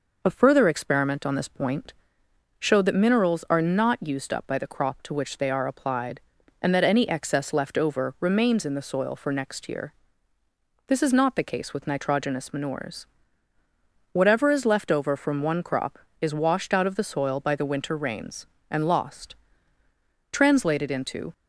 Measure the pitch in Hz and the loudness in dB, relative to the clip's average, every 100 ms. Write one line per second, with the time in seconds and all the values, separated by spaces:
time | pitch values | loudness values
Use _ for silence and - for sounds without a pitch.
0 | _ _ 190 - 254 285 190 151 - 139 | _ _ -4 4 6 8 4 2 0 0
1 | 139 143 143 139 - - 135 143 - - | 2 -2 -4 -4 -6 -6 -4 -4 -8 -20
2 | _ _ _ _ _ _ - 208 190 185 | _ _ _ _ _ _ 2 4 4 2
3 | 226 247 180 170 - 165 165 185 226 240 | 4 4 2 0 0 2 2 2 0 0
4 | 151 135 - - - 135 135 - 135 131 | -4 -8 -6 -8 -4 -6 -6 -4 -4 -4
5 | - 147 135 - 135 135 131 - 135 127 | -8 -6 -6 -4 -4 -2 -4 -6 -4 -4
6 | 123 - _ _ _ _ 180 180 175 220 | -6 -12 _ _ _ _ 0 2 4 2
7 | 208 160 - 139 - 151 143 - 156 131 | 2 -4 -2 -2 0 -2 -2 -2 -2 -2
8 | 131 - 180 196 240 226 147 139 - 135 | -6 -4 0 2 2 0 -2 -6 -6 -6
9 | 131 131 147 139 131 - - - - _ | -4 -4 -4 -4 -6 -12 -10 -10 -10 _
10 | _ _ _ _ _ _ _ _ _ 269 | _ _ _ _ _ _ _ _ _ 0
11 | 294 254 269 - 143 - - 143 - 139 | 4 4 4 0 -4 -6 -6 -8 -4 -4
12 | - 143 143 131 - 143 143 - - - | 0 -2 -2 -6 -6 -8 -6 -8 -10 -16
13 | - _ _ _ _ _ _ _ _ _ | -20 _ _ _ _ _ _ _ _ _
14 | _ 180 190 226 285 294 247 214 - 147 | _ 4 4 6 4 2 2 0 2 0
15 | 143 139 - 147 147 175 - 135 - - | 0 -2 -2 -2 0 -2 -2 -2 -2 -10
16 | _ _ 160 151 160 185 - 190 190 190 | _ _ -4 0 0 0 0 0 0 -2
17 | 208 151 139 135 147 147 143 143 - 156 | -4 -2 -2 -2 -2 -2 -2 -2 -4 -4
18 | 143 101 - - - _ _ 156 156 160 | -4 -6 -10 -14 -20 _ _ -2 2 0
19 | - - - - _ _ _ _ _ _ | 0 -12 -20 -20 _ _ _ _ _ _
20 | _ _ _ - 285 277 170 147 143 135 | _ _ _ 2 4 4 2 0 -2 -4
21 | 135 - - - | -6 -8 -10 -14